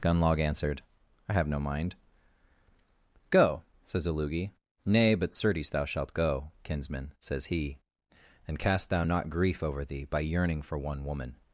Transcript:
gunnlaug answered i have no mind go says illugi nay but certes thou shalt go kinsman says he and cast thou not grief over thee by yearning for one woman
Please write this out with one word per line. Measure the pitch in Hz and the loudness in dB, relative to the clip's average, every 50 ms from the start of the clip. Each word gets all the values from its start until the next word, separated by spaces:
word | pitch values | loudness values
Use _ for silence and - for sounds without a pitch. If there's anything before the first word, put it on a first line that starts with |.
gunnlaug | - 85 85 85 85 80 80 76 | 4 4 4 6 6 4 4 4
answered | 78 76 76 - - 73 73 - - _ _ _ _ _ _ _ _ - | 2 0 0 0 -2 -2 -2 -4 -8 _ _ _ _ _ _ _ _ 0
i | 107 | 0
have | 95 78 | 0 2
no | 73 73 71 | 2 0 -2
mind | 71 71 71 76 82 92 - _ _ _ _ _ _ _ _ _ _ _ _ _ _ _ _ _ _ _ _ _ _ _ _ _ _ _ | -2 -2 -2 -2 -2 -4 -6 _ _ _ _ _ _ _ _ _ _ _ _ _ _ _ _ _ _ _ _ _ _ _ _ _ _ _
go | - 190 147 82 71 - - _ _ _ _ | 6 6 6 6 4 -2 -8 _ _ _ _
says | - - 90 76 | -4 -4 -2 -2
illugi | 85 80 76 76 73 78 85 92 104 - _ _ _ _ _ _ | 0 -2 0 -2 -2 -2 -4 -4 -6 -10 _ _ _ _ _ _
nay | 95 104 113 113 110 110 | 2 4 6 6 6 4
but | 90 90 82 - | 4 2 -2 -2
certes | - - 107 92 82 71 - | 0 2 2 0 0 -4 -2
thou | - 73 71 | -2 -2 -2
shalt | - - 76 71 - _ | -2 -2 -4 -4 -4 _
go | - 82 78 71 67 71 76 _ _ _ | 0 2 2 0 -2 -4 -10 _ _ _
kinsman | - 78 73 65 - 69 67 67 73 - _ | -6 -4 -4 -4 -6 -8 -8 -8 -10 -14 _
says | - - 71 67 - | -8 -6 -6 -6 -4
he | - 87 82 73 71 69 - _ _ _ _ _ _ _ - - - - _ _ | -4 -2 -2 -2 -4 -6 -12 _ _ _ _ _ _ _ -20 -20 -20 -20 _ _
and | - 78 73 | -8 -6 -2
cast | - 101 95 92 - - | 0 0 2 0 0 0
thou | 92 87 | 0 0
not | 85 82 87 87 - 80 | 2 2 0 0 -2 -2
grief | 78 85 92 95 85 - | 0 0 2 2 0 -2
over | 82 78 69 69 71 | -4 -4 -4 -4 -6
thee | 69 69 69 69 | -6 -8 -10 -6
by | - - 76 | -4 -4 -2
yearning | 78 78 82 87 90 85 80 76 | -2 0 0 0 0 0 0 -2
for | 71 - 80 | -6 -6 -6
one | 73 69 73 73 69 69 | -6 -4 -6 -6 -6 -6
woman | 71 73 69 62 62 64 _ _ _ | -6 -6 -6 -8 -10 -12 _ _ _